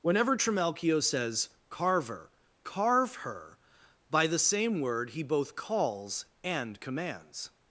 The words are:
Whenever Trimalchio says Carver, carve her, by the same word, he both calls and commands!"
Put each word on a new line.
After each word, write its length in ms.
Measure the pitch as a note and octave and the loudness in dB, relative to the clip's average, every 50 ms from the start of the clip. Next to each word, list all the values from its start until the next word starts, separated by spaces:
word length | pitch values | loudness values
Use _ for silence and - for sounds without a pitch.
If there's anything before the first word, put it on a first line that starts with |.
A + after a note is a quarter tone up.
Whenever 340 | - E3+ F3+ G#3 A#3+ B3 C4+ | 4 4 4 4 4 4 2
Trimalchio 680 | - - A#3 G#3+ F#3+ F3 E3+ D#3+ - E3+ D#3+ D#3+ D#3 C3+ | 2 2 0 2 2 2 0 0 0 2 2 4 4 2
says 460 | - - C3 A#2+ A#2 A2+ A2 - - - _ _ _ | 2 0 0 -2 -2 -2 -2 -4 -4 -8 _ _ _
Carver, 640 | - - E3+ F#3 F#3 F3 C3+ A2+ G#2+ E2+ D#2+ - _ _ _ _ _ _ _ | -6 0 2 2 2 2 0 -2 -10 -12 -12 -20 _ _ _ _ _ _ _
carve 540 | - - F#3+ G#3 A#3 B3 B3+ C4 A3 - | -10 -4 0 2 4 4 4 2 2 -4
her, 420 | - - C3 G#2+ F2 D#2 D#2 - _ _ _ _ - - - _ _ _ _ | -10 -10 -10 -10 -10 -14 -16 -20 _ _ _ _ -20 -20 -20 _ _ _ _
by 160 | - D#3 D#3+ | 2 4 4
the 140 | D#3+ E3+ D#3 | 4 2 2
same 420 | - - G3 G3+ A3 A#3 A3 E3 | 2 2 2 2 2 0 0 0
word, 300 | C#3 B2 A#2 A#2 A#2+ B2 | 0 0 0 -2 -4 -4
he 100 | - D#3+ | -6 -8
both 340 | D#3 B2+ D3+ C#3+ C#3 - - | -2 0 0 0 0 -2 -6
calls 720 | - - - A3 G#3+ E3 B2 G#2 G2 G2+ G2+ G2 - - _ _ _ - | -10 -4 -2 0 2 2 0 0 -4 -8 -6 -8 -8 -8 _ _ _ -6
and 360 | F3+ F3 D3 B2 A2 G#2 - | -4 -4 -4 -4 -6 -8 -10
commands!" 720 | - C3+ B2+ D3+ F3+ E3+ A#2+ F2 D#2+ - - - - - _ _ _ _ | -8 -6 -4 -4 -4 -6 -8 -10 -14 -14 -14 -14 -14 -14 _ _ _ _